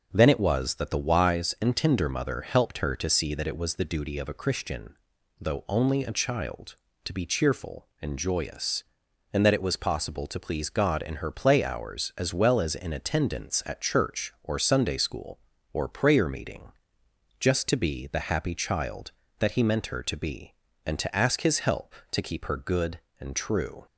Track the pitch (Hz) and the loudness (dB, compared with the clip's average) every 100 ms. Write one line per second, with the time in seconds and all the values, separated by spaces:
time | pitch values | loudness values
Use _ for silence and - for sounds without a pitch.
0 | _ 92 123 135 95 67 64 - - 73 | _ 8 8 8 4 2 -2 -4 -2 -2
1 | 71 82 90 85 85 - 113 123 160 117 | 4 6 6 2 -2 0 0 2 2 4
2 | 73 64 64 58 - 127 117 - 73 64 | 2 -2 -4 -6 2 2 2 -2 -2 -2
3 | 80 - 76 71 76 78 85 - 82 80 | 0 0 0 -2 -4 -2 -4 -2 -2 -2
4 | 71 71 71 69 - - - 60 53 - | -2 -6 -6 -4 -4 -4 -6 -8 -10 -20
5 | _ _ _ _ 80 69 - 104 131 139 | _ _ _ _ -4 -4 -2 2 2 2
6 | 131 - - 120 65 - - - _ _ | -2 -4 -4 -4 -4 -6 -16 -20 _ _
7 | - 95 87 - 147 - - 82 _ _ | -8 -6 -4 2 2 2 -6 -12 _ _
8 | 76 71 90 87 73 - - - - _ | -6 -2 0 0 -2 -6 -6 -6 -8 _
9 | _ _ _ 101 104 101 92 - 95 78 | _ _ _ 4 4 4 0 -2 -2 -2
10 | - 76 73 92 - 78 - - 98 78 | -2 -6 -6 -8 -4 -4 -2 0 2 0
11 | - 80 80 - 135 143 65 58 53 - | -4 -6 -6 0 4 4 2 -4 -8 -8
12 | - - 87 87 113 123 80 - 87 73 | -8 -4 -4 2 4 4 2 -2 -4 -4
13 | - 156 127 62 53 - - - - 139 | -2 0 0 -2 -4 -6 -4 -6 0 0
14 | 80 - - _ - 73 - - 117 69 | 0 -4 -10 _ -6 -2 2 2 2 0
15 | - - - - _ _ _ 78 67 - | -4 -4 -10 -16 _ _ _ -4 -4 2
16 | 139 143 80 67 - - - _ _ _ | 4 6 2 -2 -10 -14 -18 _ _ _
17 | _ _ _ _ 131 127 - 135 85 65 | _ _ _ _ 2 2 0 0 0 -2
18 | 65 78 - 87 90 82 - 92 69 98 | -4 -6 -2 -2 -2 -4 -2 -2 -2 -6
19 | - _ _ _ 214 - 113 110 - 64 | -14 _ _ _ 0 2 2 2 -2 -6
20 | - 76 80 92 90 _ _ _ - 78 | -6 -4 -6 -6 -14 _ _ _ -6 -4
21 | - 95 123 - 165 147 - 85 - - | -2 2 2 2 0 2 0 -2 -6 -20
22 | _ - - 80 - 69 78 90 85 80 | _ -4 -4 -6 -4 -4 0 0 0 -6
23 | _ _ 67 69 - 104 67 73 - | _ _ -6 -6 -2 0 -2 -8 -20